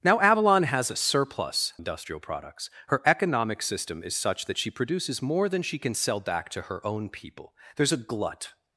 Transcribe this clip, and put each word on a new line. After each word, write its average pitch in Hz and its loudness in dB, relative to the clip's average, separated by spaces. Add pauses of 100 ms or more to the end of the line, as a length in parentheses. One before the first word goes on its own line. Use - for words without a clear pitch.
Now 190 6
Avalon 202 6
has 127 2
a - -6
surplus - 0
industrial 82 -8
products. 73 -10 (160)
Her 135 0
economic 135 2
system 87 -4
is 90 -6
such - -2
that 95 -4
she - -4
produces 131 -4
more 165 0
than 185 -2
she 165 -6
can 120 -2
sell 104 -2
back 85 -4
to 90 -8
her - -8
own 107 -4
people. - -16 (220)
There's 147 2
a 156 0
glut." 110 -6 (240)